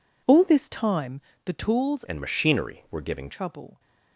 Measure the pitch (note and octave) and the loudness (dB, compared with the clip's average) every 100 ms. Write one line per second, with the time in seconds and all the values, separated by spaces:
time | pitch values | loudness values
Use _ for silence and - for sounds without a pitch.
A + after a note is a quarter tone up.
0 | _ _ - D4+ F#4+ D4 - - A3 F3+ | _ _ 6 6 8 2 2 -4 -2 -2
1 | B2+ C3+ _ _ - - - A#3 C#4 D4 | -4 -12 _ _ -10 -4 0 0 0 -4
2 | - D#2+ C2+ - D#3 B2 A#1+ - _ D#2+ | -6 -8 -4 0 2 2 -2 -12 _ -8
3 | D#2+ D#2+ E2+ - F3+ D3 - - _ _ | -6 -8 -8 -10 -10 -10 -20 -20 _ _
4 | _ | _